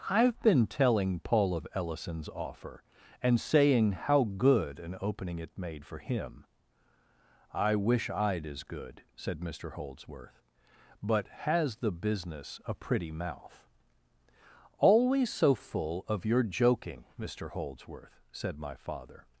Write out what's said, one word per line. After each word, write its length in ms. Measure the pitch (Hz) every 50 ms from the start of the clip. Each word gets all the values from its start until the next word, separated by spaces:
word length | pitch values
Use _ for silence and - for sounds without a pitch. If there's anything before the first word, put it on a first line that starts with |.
| - -
"I've 320 | 185 214 240 254 233 -
been 260 | - 233 185 135 113
telling 520 | - - - 139 127 117 104 95 95 92 82
Paul 360 | _ - 120 110 101 92 90
of 120 | 82 76 - -
Ellison's 520 | 98 90 82 80 - - 90 82 82 78
offer, 560 | - - 85 82 67 - - - 76 64 - _ _ _ _ - - - _
and 180 | - 127 123 113
saying 520 | - - - 151 143 147 135 120 110 104
how 320 | 95 - - - 147 143 127
good 560 | 107 98 95 123 139 131 107 82 71 73 76
an 160 | 85 82 90 -
opening 380 | - 107 104 - 95 87 87
it 180 | 82 82 - _
made 300 | - 90 85 80 73 71
for 140 | - - -
him," 480 | - - 127 110 69 64 58 65 - _ _ _ _ _ _ _ _ _ _ _ _ _ _ _ _ _ _ _ _ _ -
"I 220 | 92 101 107 107
wish 340 | 104 101 110 123 113 - -
I'd 380 | 92 92 107 104 95 87 76
as 160 | 76 71 71 -
good," 400 | - 85 76 65 64 62 - - _ _
said 280 | - - 101 90 78 87
Mister 280 | 85 80 - - 80
Holdsworth. 680 | - - 76 69 67 65 - - 71 67 60 - _ _ _ _ _ _ _ _ _ - - - - _ -
"But 240 | 104 113 107 98 - - - -
has 300 | 151 160 170 160 135 110
the 160 | _ - 110
business 680 | 87 85 95 107 107 101 80 90 78 73 71 - - - _
a 80 | - 107
'pretty 380 | _ - - 127 107 90 80
mouth'? 580 | 78 80 87 87 69 - - - - - _ _ _ _ _ _ _ _ _ _ _ _ _ _ _ _ - - - - - - _ _
"always 520 | - 170 208 233 254 247 269 277 254 -
so 220 | - - - 143 135
full 500 | - - - - 98 80 78 85 92 -
of 180 | - 107 95 92
your 160 | 107 113 127
joking, 640 | 123 104 87 - 120 120 123 - - 87 71 60 - _ _
Mister 340 | - - - - - 85 78
Holdsworth," 720 | - 92 80 71 67 - - - 78 65 - - _ _ _ _
said 260 | - - - 98 80
my 160 | 73 73 71 69
father. 540 | - _ - 76 69 64 - - - - _ _ _